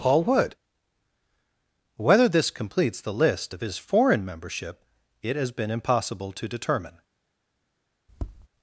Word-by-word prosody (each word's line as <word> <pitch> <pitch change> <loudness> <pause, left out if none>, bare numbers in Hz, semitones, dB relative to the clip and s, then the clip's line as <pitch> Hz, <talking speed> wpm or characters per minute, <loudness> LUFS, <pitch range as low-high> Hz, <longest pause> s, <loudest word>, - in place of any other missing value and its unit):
Paul 135 +5 +4
wood 260 +6 +2 1.4
whether 250 - +7
this 170 -8 +3
completes 105 -4 -2
the - - -6
list - - +1
of - - -13
his 105 -6 -5
foreign 205 - +3
membership 85 -1 -9 0.4
it 130 +6 -3
has 130 -4 -2
been 110 -2 -4
impossible 115 -5 -2
to 110 +3 -8
determine. 120 -1 -4
120 Hz, 120 wpm, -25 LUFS, 100-150 Hz, 1.4 s, whether